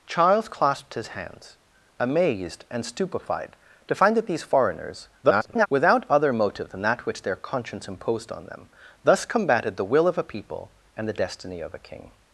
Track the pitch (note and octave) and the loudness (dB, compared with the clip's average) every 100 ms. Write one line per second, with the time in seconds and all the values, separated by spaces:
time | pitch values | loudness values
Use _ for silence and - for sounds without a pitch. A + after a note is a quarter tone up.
0 | - - E3+ G#3+ G#3+ - C#3+ C#3+ - - | -4 4 4 4 0 0 2 2 -6 -10
1 | A2+ G#2 F2 - - _ _ _ _ _ | -8 -10 -12 -14 -20 _ _ _ _ _
2 | B2 D#3 F3+ G#2 E2+ - - A#2+ A2+ - | 0 2 2 0 -6 -10 -10 -8 -8 -4
3 | F#3 G2+ - E2 - - _ - - E3 | -4 -4 -4 -6 -6 -16 _ -20 -6 4
4 | G3 A3+ A3 D#3+ - C#3 A2 D#2+ D#2 - | 4 4 -2 -6 0 2 2 0 -10 -12
5 | - _ C#3 G3+ - A#3+ G#3 C#3 E3+ A#3+ | -18 _ 2 2 0 0 2 4 4 2
6 | - D3 D3 A#2 G2+ - F2 F#3 G#2 - | 2 2 2 2 0 -2 -10 -2 -2 0
7 | - - G#2 F#2 - C3 A2+ G2+ - F#2 | -4 -6 -6 -6 -4 -6 -6 -12 -12 -8
8 | - A2+ - E2+ E2+ - - _ - _ | -4 -4 -6 -14 -12 -18 -20 _ -20 _
9 | D3 F#3 - A#3+ F3 A#2 A2+ G2 G2 C#3+ | 2 2 2 -2 2 2 0 -4 2 4
10 | F3 E3+ - G#2+ - D#2+ F2+ _ _ - | 2 0 -6 -10 -10 -12 -12 _ _ -8
11 | G#2+ G2+ F#2 - F#2 F2 D#2 - - - | -6 -4 -4 -4 -12 -10 -10 -12 -16 -18
12 | - _ _ | -18 _ _